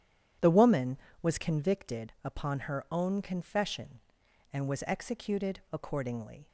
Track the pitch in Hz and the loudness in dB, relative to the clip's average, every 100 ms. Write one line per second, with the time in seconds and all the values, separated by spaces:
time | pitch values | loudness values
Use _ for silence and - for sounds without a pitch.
0 | _ _ _ - 170 175 240 160 127 131 | _ _ _ 4 6 8 8 6 2 -4
1 | - - 165 - - 151 151 196 - 117 | -12 -2 -2 0 0 0 2 -2 -2 -8
2 | 113 - 139 - 147 139 - 139 - 170 | -8 -10 -10 -6 -4 -4 -4 -6 -4 -2
3 | 185 202 190 185 - 208 196 - 135 120 | 0 -2 -2 -6 -2 -2 -2 -6 -12 -16
4 | _ _ _ _ _ 139 139 139 - 185 | _ _ _ _ _ -4 -2 -2 -4 -6
5 | - 233 - 202 196 190 - 160 - 147 | -6 -8 -2 -2 -2 -6 -8 -10 -4 -4
6 | 123 120 110 117 147 | -2 -6 -8 -16 -20